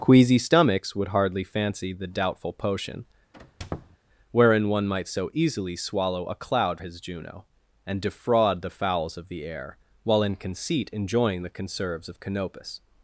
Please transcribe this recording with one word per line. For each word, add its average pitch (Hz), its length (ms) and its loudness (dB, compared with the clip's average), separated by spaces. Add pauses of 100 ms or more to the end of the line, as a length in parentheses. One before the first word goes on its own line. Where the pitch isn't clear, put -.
Queasy 127 380 8
stomachs 139 560 2
would 98 140 -2
hardly 98 340 0
fancy 104 500 -4
the 92 140 -8
doubtful 92 460 -6
potion, - 520 -6 (1200)
wherein 110 380 4
one 104 180 0
might 95 220 -4
so 92 260 -4
easily 113 400 -2
swallow 92 520 -4
a - 100 -8
cloud 92 440 -2
his 85 220 -14
Juno, 87 440 -12 (400)
and 98 160 -4
defraud 107 640 2
the 90 80 -6
fowls 87 480 -4
of 85 80 -14
the 82 180 -10
air 76 340 -12 (260)
while 107 180 4
in 101 140 0
conceit 104 560 -4
enjoying 104 500 0
the 87 80 -8
conserves 90 580 -6
of 90 120 -16
Canopus.... - 600 -6 (240)